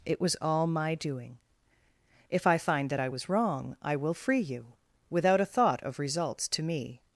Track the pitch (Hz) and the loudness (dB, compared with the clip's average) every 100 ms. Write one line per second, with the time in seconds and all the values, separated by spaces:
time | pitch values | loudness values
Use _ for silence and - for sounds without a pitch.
0 | - - 147 - 156 160 165 160 156 160 | -4 0 0 0 0 2 2 0 -2 -2
1 | 151 131 120 123 _ _ _ _ _ _ | -4 -6 -10 -18 _ _ _ _ _ _
2 | _ _ _ 175 185 165 - 147 139 139 | _ _ _ 2 4 4 2 0 0 0
3 | 131 131 - 196 226 139 131 - 143 147 | -2 -4 -2 0 0 -2 -6 -8 -4 -2
4 | 151 170 - 262 160 120 117 - _ _ | -2 -2 0 0 0 -6 -10 -20 _ _
5 | _ 170 180 190 196 - 226 127 - 127 | _ 2 4 4 4 4 4 2 -4 -4
6 | 143 160 156 - - - 160 156 123 123 | -4 -2 -2 -4 -4 -2 -2 -4 -6 -12
7 | _ | _